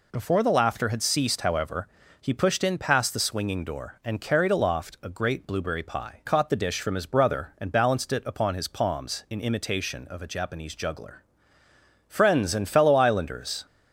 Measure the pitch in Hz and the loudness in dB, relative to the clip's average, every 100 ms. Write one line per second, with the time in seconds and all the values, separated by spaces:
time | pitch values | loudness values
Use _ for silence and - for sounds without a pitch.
0 | _ 120 - 180 233 147 117 - 113 113 | _ -10 0 2 4 4 4 2 -2 0
1 | - - 127 - 90 82 76 78 - _ | 0 0 0 0 0 0 -2 -6 -8 _
2 | - _ - 123 185 - 190 180 - 135 | -20 _ -6 0 0 2 -2 -2 2 2
3 | 120 107 - 107 101 92 80 69 62 - | 2 -2 -4 -2 -2 -2 -4 -8 -10 -10
4 | 117 107 - 156 185 190 98 82 - - | -6 -6 0 2 2 2 2 0 -4 -14
5 | 98 87 113 131 - 98 90 82 - 71 | -14 -2 -2 -2 -4 -4 -2 -4 -4 -8
6 | 58 - - 156 151 98 90 - - 95 | -8 -14 0 2 2 0 0 -2 -4 -4
7 | - 131 127 71 - _ 95 113 120 131 | 0 2 2 0 -6 _ -2 2 2 0
8 | - 127 - - 107 92 - - 104 73 | -2 -4 -6 -2 -2 -2 -8 -2 -2 -2
9 | 64 - - 107 117 113 - 95 - - | -6 -12 -8 -6 -2 -4 -2 -4 -4 -10
10 | - 87 87 90 87 82 78 - 85 78 | -12 -12 -8 -6 -6 -8 -12 -6 -6 -6
11 | 50 - _ _ _ _ _ _ _ _ | -14 -20 _ _ _ _ _ _ _ _
12 | _ - 208 160 95 107 101 151 156 139 | _ 4 4 6 2 -2 2 6 6 8
13 | 123 104 80 64 - - - _ _ | 6 4 -2 -8 -10 -10 -12 _ _